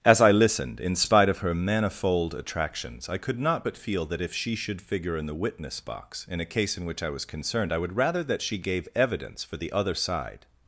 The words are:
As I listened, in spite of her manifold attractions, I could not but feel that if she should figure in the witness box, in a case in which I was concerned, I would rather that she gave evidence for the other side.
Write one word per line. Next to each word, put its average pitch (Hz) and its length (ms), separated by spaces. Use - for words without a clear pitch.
As 113 160
I 110 120
listened, 101 480
in 90 160
spite 101 340
of 95 100
her 87 140
manifold 90 800
attractions, - 720
I 98 120
could 117 200
not 156 280
but 117 120
feel 92 280
that 80 160
if 85 120
she 117 220
should 101 260
figure 85 360
in 76 100
the 76 80
witness 80 460
box, - 500
in 87 80
a 85 60
case 104 320
in 90 80
which 82 180
I 82 60
was 71 160
concerned, - 480
I 82 60
would 90 180
rather 165 260
that 127 180
she 107 180
gave 92 360
evidence 110 480
for - 140
the 78 160
other 98 220
side. 65 500